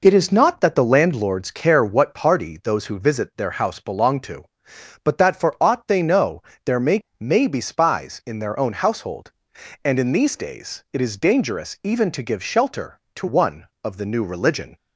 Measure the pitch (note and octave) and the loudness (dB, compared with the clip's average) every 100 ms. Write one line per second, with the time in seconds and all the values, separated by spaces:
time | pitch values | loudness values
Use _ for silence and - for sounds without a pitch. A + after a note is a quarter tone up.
0 | G3 G3 F3+ G3+ D#4 F4 E3+ D#3+ A#2+ C3+ | 6 6 4 4 4 4 0 2 4 4
1 | E3+ B2+ G2+ F#2+ F#2 - D#3+ D#3 G#2+ A2 | 4 0 -2 -2 -6 -2 2 4 4 0
2 | D3 - D3+ F3 E2 E2 A2+ G#2+ - G2+ | 0 0 0 0 -2 -8 -4 -4 -4 -2
3 | B2 C3 G2+ - G2 - G#2 - - G2 | 0 0 -6 -6 -6 -2 -4 -4 -8 0
4 | A#2+ C#3 C3 D#2 - _ _ - - - | 0 0 -6 -14 -16 _ _ -20 -20 -4
5 | - C#3+ F#3 - E3 - F3 A#3+ - F#3+ | -4 2 2 2 -4 2 0 0 -2 0
6 | D#3+ F#3 G#2+ D#2+ _ _ - B2 B2+ G#3 | 2 2 0 -4 _ _ -2 0 0 0
7 | _ _ A2+ F#3+ G#3+ C3+ - - E3 G2 | _ _ 0 0 0 -4 -4 0 0 0
8 | C#2 - - A2 G#2+ G#2+ C3 G#2 G3 A3 | -6 -16 -12 -8 -6 -2 -4 0 -2 -2
9 | G2 - - _ _ - - - C#3+ C3 | -10 -12 -16 _ _ -20 -20 -6 -2 0
10 | B2 E3 C#4+ - D2+ B1+ - - _ C3 | 0 2 0 -2 -10 -12 -16 -16 _ -4
11 | B2 G2+ E3 C4 C3+ F#2 D#2+ - G3 A#3 | -4 0 2 2 0 -4 -8 -8 -6 -2
12 | G3 - A#2 G#2 - A3+ C4+ - E2 - | -2 -2 -4 -4 0 0 0 -4 -10 -14
13 | _ - F#3 C#3 C3 D#2 D#2+ _ A2 F#2+ | _ -8 -2 0 0 -4 -20 _ -10 -6
14 | G2+ A#2 F#2+ F2 B2+ D3+ C2+ - _ | -4 -4 -4 0 0 0 -12 -18 _